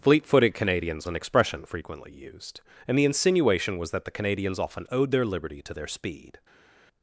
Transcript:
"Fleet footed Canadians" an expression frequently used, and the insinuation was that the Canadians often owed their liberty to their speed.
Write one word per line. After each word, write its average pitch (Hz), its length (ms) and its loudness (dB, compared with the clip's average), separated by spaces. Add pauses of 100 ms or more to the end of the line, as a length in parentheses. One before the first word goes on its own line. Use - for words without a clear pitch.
"Fleet 151 240 4
footed 120 300 4
Canadians" 85 520 -2
an 85 80 -6
expression - 480 0
frequently 80 480 -12
used, - 480 -18 (260)
and 127 120 0
the 143 80 4
insinuation 139 720 2
was 85 140 -6
that 95 120 -4
the - 80 -12
Canadians 98 480 -2
often - 320 -6
owed 131 200 0
their 131 120 2
liberty 80 380 -6
to - 100 -14
their 76 160 -8
speed. - 520 -10 (640)